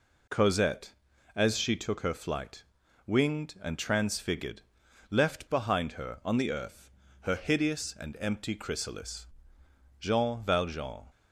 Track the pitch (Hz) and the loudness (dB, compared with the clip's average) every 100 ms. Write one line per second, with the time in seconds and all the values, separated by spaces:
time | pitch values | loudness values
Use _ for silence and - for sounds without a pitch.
0 | _ _ _ - 104 92 92 - - _ | _ _ _ 6 6 6 2 2 -10 _
1 | _ _ _ - 110 107 - 110 - 107 | _ _ _ 2 2 4 0 0 -2 -2
2 | 87 80 - 73 64 - _ _ _ _ | -2 -4 -4 -4 -6 -16 _ _ _ _
3 | - 113 147 151 151 - 90 80 - 107 | 0 2 2 -2 -8 -8 -6 -6 0 2
4 | 107 - - 82 64 - _ _ _ - | 2 -2 -4 -4 -4 -10 _ _ _ -20
5 | - 107 156 - - 143 110 92 82 - | 0 2 2 0 -2 -2 2 2 0 -6
6 | 65 60 92 120 117 71 62 - - - | -10 -6 0 0 0 -2 -6 -14 -20 -20
7 | - - - 90 - 151 151 151 - - | -20 -8 -4 -2 0 2 2 -2 -8 -8
8 | 76 73 104 104 - 104 - 82 - 53 | -12 -6 -4 -4 -4 -6 -4 -4 -6 -8
9 | - - - - - - - _ - - | -10 -12 -16 -20 -20 -20 -20 _ -20 -10
10 | 92 113 120 117 101 90 87 78 67 50 | 2 2 2 0 2 2 2 -4 -6 -8
11 | 50 _ _ | -16 _ _